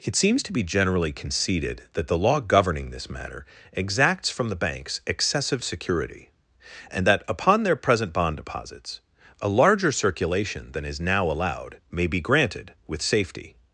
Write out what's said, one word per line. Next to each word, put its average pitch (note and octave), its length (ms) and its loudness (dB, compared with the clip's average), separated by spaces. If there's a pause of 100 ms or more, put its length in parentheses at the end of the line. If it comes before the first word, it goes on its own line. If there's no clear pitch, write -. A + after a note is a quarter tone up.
It - 120 -4
seems A3+ 280 4
to G#3 100 -8
be B2+ 100 0
generally F2+ 480 2
conceded D2 720 -4 (100)
that - 140 -4
the F2 100 2
law A#2 220 2
governing F#2 500 2
this B1+ 180 -12
matter B1+ 380 -10 (260)
exacts B2+ 600 0
from A#2+ 180 -4
the G2+ 60 -2
banks D2 500 -4
excessive - 580 -2
security, - 680 -4 (580)
and F#2 160 -2
that G2+ 220 6
upon G#3 360 4
their F3 120 4
present A2+ 380 2
bond E2 240 0
deposits - 640 -12 (400)
a G#2 80 0
larger E3 420 6
circulation F2+ 800 -2
than D2 140 -6
is D2 160 -6
now F#2 280 2
allowed D2 500 -4 (120)
may F2 160 0
be A2+ 140 0
granted C3 520 0 (140)
with D2+ 140 -6
safety. - 560 -2 (160)